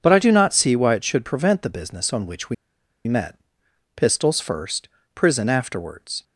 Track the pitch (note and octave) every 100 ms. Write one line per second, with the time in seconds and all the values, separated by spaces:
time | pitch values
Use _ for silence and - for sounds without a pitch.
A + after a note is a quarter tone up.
0 | E3 A#3+ B3 G#3+ G3 - C3 A#2+ B2 A#2
1 | - C3+ - C3+ F3 G3 G2+ F2 E2 F2+
2 | - A#2 F#2 F2 - - _ _ _ _
3 | A#2 A#2+ D#2+ - _ _ _ _ _ -
4 | - - D#3 D#3 - D#2 D#2+ - - _
5 | _ - F3 B2+ G#2+ C3 - F#2 E2+ -
6 | - - _